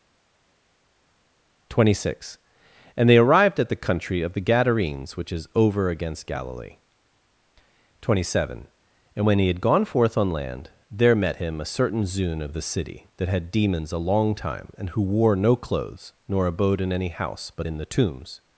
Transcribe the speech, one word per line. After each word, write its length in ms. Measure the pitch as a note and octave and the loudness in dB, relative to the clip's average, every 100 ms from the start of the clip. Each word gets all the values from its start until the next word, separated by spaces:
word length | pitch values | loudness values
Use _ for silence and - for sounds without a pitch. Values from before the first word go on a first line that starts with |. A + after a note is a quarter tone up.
| _ _ _ _ _ _ _ _ _ _ _ _ _ _ _ _ _ | _ _ _ _ _ _ _ _ _ _ _ _ _ _ _ _ _
Twenty 460 | - G#2+ G2+ E2+ - | 2 4 4 -2 -6
six 240 | - - _ _ _ _ - | -14 -20 _ _ _ _ -14
And 140 | - A#2+ | 2 8
they 80 | A#2 | 8
arrived 420 | A#2+ E3+ G3+ D#3+ | 8 6 4 2
at 100 | A#2 | -2
the 60 | |
country 460 | A2 - F2 - F2+ | -2 -2 -2 -2 -4
of 120 | E2+ | -2
the 80 | G2+ | -2
Gadarenes, 760 | F2+ A#2 B2+ A2+ E2+ C#2 C2+ - | 2 2 4 2 0 -4 -10 -10
which 160 | E2 | -6
is 160 | E2+ D2+ | -8 -2
over 340 | A2+ A2 G2+ F#2 | 2 4 2 -2
against 380 | E2 E2+ D#2 - | -2 -6 -6 -8
Galilee. 500 | C#2 B1+ B1 G#1 - _ _ _ _ _ _ _ _ _ _ _ _ | -8 -8 -12 -14 -18 _ _ _ _ _ _ _ _ _ _ _ _
Twenty 380 | - G2 F2 G2 | -2 0 0 -2
seven 300 | C#2+ A#1 A#1+ _ _ _ _ | -2 -8 -16 _ _ _ _
And 120 | - | -2
when 140 | G#2 G2+ | 2 4
he 80 | F#2+ | 2
had 140 | F2+ | 2
gone 240 | A2 D#3+ | 2 2
forth 320 | A3 C#3 A#2 - | 0 0 2 2
on 140 | G2 | 0
land, 400 | D#2 C2+ B1+ D#2+ _ _ | -2 -6 -10 -14 _ _
there 240 | G#2 A#2+ | 2 4
met 220 | A2+ F#2 - | 4 2 -2
him 220 | E2+ D#2 | -6 -6
a 60 | |
certain 380 | D2+ - B2 A2 | -6 -2 -2 0
zune 400 | F#2+ G2 F2+ D#2+ | -2 -2 -2 -2
of 100 | D2 | -6
the 80 | D#2 | -8
city, 480 | - G2 - - _ _ | -6 -6 -6 -12 _ _
that 120 | F2 | -2
had 220 | F#2+ E2+ | -2 -2
demons 400 | A2 G#2 E2+ D#2 | 0 0 0 -4
a 60 | E2+ | -4
long 380 | E2+ G#2 G#2+ | 0 0 0
time, 340 | G#2 E2 G#1 - - | -2 -6 -8 -12 -12
and 140 | G2 | -6
who 100 | A2 | -2
wore 340 | G2 G#2 A2+ | 0 2 2
no 220 | F#2+ G#2+ B2 | 4 2 2
clothes, 560 | - E2+ G#1+ - - _ - | 0 -4 -4 -12 -20 _ -4
nor 180 | F#2+ F2+ | 0 0
abode 340 | F2 G2 F#2+ | 0 0 2
in 120 | F#2 | -2
any 160 | F2+ F#2 | -2 -4
house, 420 | E2 D#2+ - - | -6 -8 -8 -14
but 200 | - | -10
in 120 | D#2+ D#2 | -8 -6
the 80 | |
tombs. 540 | D#2 - G#2+ C2+ - - _ | -4 0 0 -2 -16 -20 _